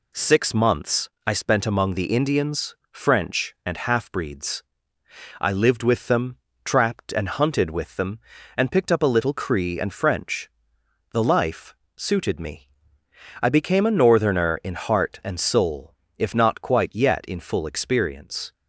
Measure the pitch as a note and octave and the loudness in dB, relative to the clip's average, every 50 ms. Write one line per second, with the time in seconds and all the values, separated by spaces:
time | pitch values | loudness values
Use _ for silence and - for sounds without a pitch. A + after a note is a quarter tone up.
0 | _ _ _ - - - D3+ D#3 - - - A2+ A2+ A2+ F#2 D2 D2 - - - | _ _ _ -8 2 2 2 2 2 0 0 2 4 4 2 2 -2 -4 -4 -4
1 | - - _ _ _ A2 G#2 - - - G#2+ G#2 G2+ A#2 G#2 G2 F#2+ G2 F2+ F2+ | -4 -8 _ _ _ -4 -4 -2 0 2 2 2 2 0 0 2 0 0 0 -2
2 | - - A2 B2 C#3 C3+ C#3+ C#3+ D3 D3 D3+ - - - - _ _ _ _ - | -2 0 0 0 0 0 0 0 0 -2 -4 -6 -8 -8 -14 _ _ _ _ -2
3 | - C#3+ C3 G#2 E2+ - - - - - _ _ _ F2+ E2 - - B2 A#2+ A#2+ | 2 2 2 2 2 -2 -4 -6 -6 -6 _ _ _ -8 -6 -6 -2 -2 -2 -2
4 | - - - F#2+ E2 D2 C#2+ C#2 - - - - _ _ _ _ _ _ _ _ | -2 -4 -6 -6 -6 -6 -10 -12 -10 -10 -10 -10 _ _ _ _ _ _ _ _
5 | _ _ - - - - - - - G2+ G2 F#2+ G#2+ B2 B2+ A2+ A#2 A#2+ B2 - | _ _ -20 -20 -20 -20 -10 -4 -4 -2 0 2 0 0 0 0 0 0 0 0
6 | - - B2 A#2+ B2 B2+ B2+ _ _ _ _ _ _ - - C3 A#2 A2+ A#2 - | 0 0 0 0 0 -4 -10 _ _ _ _ _ _ 0 2 2 2 2 -2 -8
7 | _ - - - G2+ F2+ - - D3 D#3+ D3 - F#2+ D#2+ D#2 E2+ D#2+ - - - | _ -6 -4 -4 -4 -4 -2 0 -2 0 2 0 -2 0 -2 -6 -6 -6 -6 -6
8 | F#2+ F#2+ G#2 A2+ _ _ - - - - - - C3 C3 - F#3+ - - F3 E3 | -6 -6 -6 -10 _ _ -20 -20 -20 -10 -4 -2 -2 0 0 -2 0 0 0 2
9 | D#3+ C#3 A#2+ A2+ A2 C3 D3 - - - C3 G2 F2+ F2 F2 - - G2+ - - | 2 2 2 2 2 2 -4 -4 -2 0 0 0 0 -2 -2 -4 -4 -6 -4 0
10 | - D#3 A#2 D#2+ - - - - - _ _ _ _ _ _ _ _ _ _ _ | 0 0 0 0 -4 -8 -8 -8 -8 _ _ _ _ _ _ _ _ _ _ _
11 | _ _ - A2+ A2 B2+ F3 F3 G#2 D#2+ D#2+ - - - - _ _ _ _ - | _ _ -2 0 2 4 2 2 2 -2 -4 -10 -20 -20 -20 _ _ _ _ -12
12 | - - G#3 G3 - G#2+ F2 D#2 E2 D#2 D2 - _ _ _ _ _ _ _ _ | -4 -2 -2 0 0 -2 -4 -4 -6 -10 -10 -12 _ _ _ _ _ _ _ _
13 | _ _ _ - - - - - - B2 B2+ D#3 - - F#3 F#3+ G#3 A3+ A3 F3+ | _ _ _ -20 -20 -20 -8 -2 -2 2 2 2 2 4 2 2 2 2 4 6
14 | C3 A#2 A#2 A2 G#2+ G#2 F#2+ F2+ E2+ E2 E2 - - F#2+ F2 - - - A2 G2 | 8 8 8 6 6 4 2 2 2 2 0 -2 -4 -8 -10 -8 -2 0 2 2
15 | F2 - - - - G2+ F#2 E2 - - - A#2 F#2+ E2+ D2+ C#2 C2 - _ _ | 2 -2 -4 -10 -8 -8 -6 -4 -4 2 2 2 2 2 -2 -6 -12 -18 _ _
16 | _ _ _ - A2 G2 - A#2 A#2 A2 - - - - B2+ A#2 G2 - - G#2 | _ _ _ -6 -4 -2 2 2 2 2 2 -2 -2 0 2 2 2 0 -2 0
17 | B2+ C3 G2 - - - F#2 F2 - - - F#2+ D#2 D2+ - - - - B2+ B2 | 2 2 2 0 -4 -8 -10 -10 -6 -4 -4 -2 -2 -4 -6 -8 -4 -2 0 0
18 | G2 D2+ C2+ C#2 - _ - - - - _ _ _ | 0 -2 -4 -10 -16 _ -12 -12 -12 -12 _ _ _